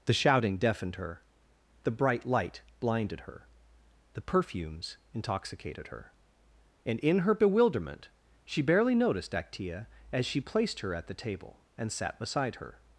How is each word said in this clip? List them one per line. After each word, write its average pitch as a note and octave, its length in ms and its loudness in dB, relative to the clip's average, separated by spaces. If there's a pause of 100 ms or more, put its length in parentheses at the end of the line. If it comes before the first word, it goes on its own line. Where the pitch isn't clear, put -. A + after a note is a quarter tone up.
The A#2+ 80 4
shouting A2+ 440 4
deafened F#2+ 380 0
her; E2+ 280 -10 (600)
the B2+ 80 0
bright A#2+ 340 0
light A2+ 380 0 (160)
blinded A2+ 420 0
her; - 280 -16 (640)
the - 80 -8
perfumes E2+ 760 -4 (160)
intoxicated - 760 -6
her, - 260 -14 (720)
and A2+ 140 0
in E3+ 200 4
her G3+ 140 4
bewilderment F#3+ 760 2 (360)
she - 160 -2
barely G3+ 320 4
noticed A3 380 2
Actea F#2 560 -6 (240)
as B2+ 160 0
she - 120 -2
placed A3 440 -2
her F#2+ 120 -4
at E2 140 -6
the - 60 -10
table - 500 -10 (140)
and A2 160 -4
sat - 260 -6
beside B2+ 380 -4
her. - 240 -16 (180)